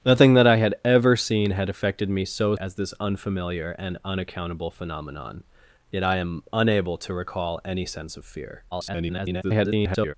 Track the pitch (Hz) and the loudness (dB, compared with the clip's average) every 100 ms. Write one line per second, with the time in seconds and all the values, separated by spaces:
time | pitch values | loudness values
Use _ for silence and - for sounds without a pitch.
0 | 127 127 135 127 120 113 107 - 120 123 | 4 8 8 10 8 6 4 0 4 6
1 | 123 120 - 110 104 95 95 - 101 98 | 6 2 2 0 2 0 -2 -2 -4 -2
2 | 101 95 92 - 104 104 95 98 95 - | -2 0 -2 -2 0 0 -4 -6 -8 -6
3 | 101 98 - 95 87 87 80 85 95 87 | -4 -4 -4 -4 -4 -6 -6 -8 -8 -8
4 | 98 95 92 - 87 82 82 - 85 78 | -6 -6 -6 -8 -8 -6 -8 -8 -10 -10
5 | 76 73 60 - - _ _ _ _ 95 | -10 -12 -14 -16 -20 _ _ _ _ -4
6 | 92 92 87 82 _ 110 113 104 90 85 | 0 0 -2 -6 _ 0 2 2 0 -6
7 | - 90 87 95 85 85 95 92 87 - | -8 -8 -6 -6 -6 -6 -6 -6 -6 -10
8 | 78 - - 78 65 - - 90 - 90 | -14 -16 -14 -14 -14 -16 -12 -10 -6 -6
9 | 85 90 95 90 95 107 101 107 101 92 | -4 -4 -6 -4 0 2 2 2 0 0
10 | 101 | -2